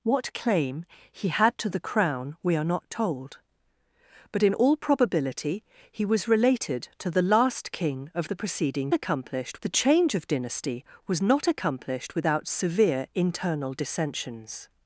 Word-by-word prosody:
What 250 Hz, +2 st, 0 dB
claim 165 Hz, -, 0 dB, 0.3 s
he 200 Hz, -, -4 dB
had 215 Hz, +8 st, +4 dB
to 215 Hz, -, -1 dB
the 190 Hz, 0 st, -3 dB
crown 145 Hz, -, -1 dB
we 175 Hz, -2 st, +2 dB
are 150 Hz, -, 0 dB
not 175 Hz, +3 st, -2 dB
told, 150 Hz, -, -4 dB, 0.9 s
but 205 Hz, -, -2 dB
in 200 Hz, -1 st, +5 dB
all 265 Hz, +6 st, +5 dB
probability 190 Hz, -, 0 dB, 0.3 s
he 210 Hz, -, -2 dB
was 220 Hz, +1 st, +1 dB
related 230 Hz, -, +2 dB
to 180 Hz, -, -4 dB
the 185 Hz, -, +3 dB
last 220 Hz, +7 st, +3 dB
king 140 Hz, -5 st, -4 dB
of 170 Hz, -2 st, -2 dB
the 200 Hz, -, -4 dB
preceding 145 Hz, -8 st, -2 dB
accomplished. 130 Hz, -6 st, -2 dB
The 210 Hz, -, -3 dB
change 300 Hz, -, +5 dB
of 165 Hz, -5 st, -3 dB
dynasty 125 Hz, -1 st, -3 dB, 0.2 s
was 185 Hz, -2 st, 0 dB
not 265 Hz, -, +3 dB
accomplished 130 Hz, -, -2 dB
without 155 Hz, -2 st, 0 dB
severe 175 Hz, -7 st, +2 dB
internal 170 Hz, -6 st, -1 dB
dissensions. 130 Hz, -6 st, -5 dB
175 Hz, 150 wpm, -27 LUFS, 140-215 Hz, 0.9 s, in